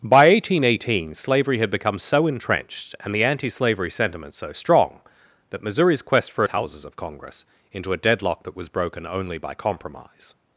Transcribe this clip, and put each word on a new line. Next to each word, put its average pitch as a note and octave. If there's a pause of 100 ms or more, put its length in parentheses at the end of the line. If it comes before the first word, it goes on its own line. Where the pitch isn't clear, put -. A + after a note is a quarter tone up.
By B2+
eighteen F#3
eighteen G#2+
slavery C3+
had A2
become G2+
so D3
entrenched A2+
and G#2
the G#2+
anti C3+
slavery G2+
sentiment E2+
so D#2
strong, A#2+ (500)
that -
Missouri's C3+
quest -
for A#2
houses D2+
of -
Congress D2 (260)
into F#2
a E2+
deadlock G2
that D#2
was F2
broken E2+
only F2+
by D2
compromise. - (240)